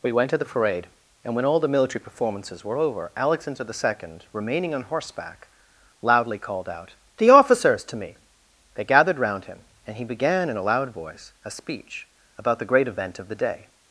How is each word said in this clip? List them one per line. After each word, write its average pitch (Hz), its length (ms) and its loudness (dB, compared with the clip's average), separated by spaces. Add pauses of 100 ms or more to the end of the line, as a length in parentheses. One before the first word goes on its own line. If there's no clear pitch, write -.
We 127 80 0
went 123 200 2
to 160 60 0
the 147 140 -4
parade; 101 360 0 (360)
and 120 120 -4
when 123 100 0
all 151 140 2
the 156 80 2
military 139 360 0
performances 101 640 -6
were 110 120 -4
over, 120 380 -4
Alexander 143 480 -2
the 113 100 -10
Second., 87 600 -4
remaining 143 400 -4
on 131 100 -6
horseback, 101 640 -10 (540)
loudly 117 380 2
called 92 280 -8
out,' 87 280 -12 (220)
The 226 120 6
officers 247 540 8
to - 120 -12
me!' 95 220 -10 (560)
They 107 100 -8
gathered 147 360 4
round 101 260 -2
him, - 140 -16 (260)
and 107 120 -12
he 123 60 -8
began, 147 460 -2
in 110 80 -4
a 95 60 -4
loud 123 260 0
voice, 80 440 -14 (120)
a 104 60 -10
speech - 580 -14 (260)
about 113 220 0
the 113 80 -6
great 127 220 4
event 98 320 -6
of 92 80 -14
the 107 80 -8
day. 98 320 -4 (240)